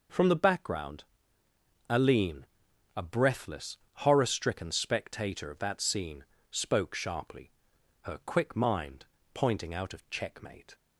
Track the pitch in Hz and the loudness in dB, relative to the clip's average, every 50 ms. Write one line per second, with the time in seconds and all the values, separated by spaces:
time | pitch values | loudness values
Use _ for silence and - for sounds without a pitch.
0 | _ _ - - 180 185 180 160 - 196 185 170 _ - 87 78 73 71 76 - | _ _ 2 4 4 4 6 6 4 4 4 2 _ -6 -4 -4 -4 -6 -8 -12
1 | - _ _ _ _ _ _ _ _ _ _ _ _ _ _ _ _ - 117 123 | -16 _ _ _ _ _ _ _ _ _ _ _ _ _ _ _ _ 0 2 4
2 | 131 131 135 110 98 87 76 69 - _ _ _ _ _ _ _ _ _ _ - | 6 6 6 6 4 0 -2 -8 -14 _ _ _ _ _ _ _ _ _ _ -8
3 | 90 80 - 113 127 135 117 - - - 78 71 - - - _ _ _ _ - | -8 -4 2 4 4 4 2 0 -8 -10 -10 -10 -10 -12 -14 _ _ _ _ 0
4 | - 143 143 143 127 - - - - 127 107 - 87 85 - - - - 123 110 | 4 6 6 6 6 4 0 0 -2 -2 -2 -2 -8 -6 -4 -4 -2 0 -2 -2
5 | - - - - 107 101 92 - 87 73 76 _ 98 101 98 - - - - 104 | -2 -6 -6 -4 -4 -4 -4 -6 -8 -10 -8 _ -6 -6 -4 -2 -4 -2 -2 -2
6 | 92 80 76 69 - _ _ _ _ _ - - - - 135 107 90 - - - | -4 -6 -10 -14 -16 _ _ _ _ _ -6 -6 -2 2 2 0 2 0 -6 -6
7 | - 92 87 78 - _ - - 64 _ _ _ _ _ _ _ _ _ _ _ | -6 -4 -6 -6 -8 _ -16 -16 -16 _ _ _ _ _ _ _ _ _ _ _
8 | _ - - - _ - - 175 160 _ - 113 120 120 104 87 76 69 67 - | _ -10 -10 -8 _ -2 -2 -2 -2 _ -2 0 0 2 0 0 -4 -8 -12 -18
9 | - _ _ _ _ _ _ - - 123 110 95 - 82 85 90 95 - - - | -20 _ _ _ _ _ _ 0 0 0 0 0 -4 -6 -6 -6 -6 -6 -10 -16
10 | _ _ - - 104 85 _ - - 69 64 67 - - - _ _ _ _ | _ _ -8 -6 -6 -8 _ -14 -18 -18 -18 -20 -20 -20 -20 _ _ _ _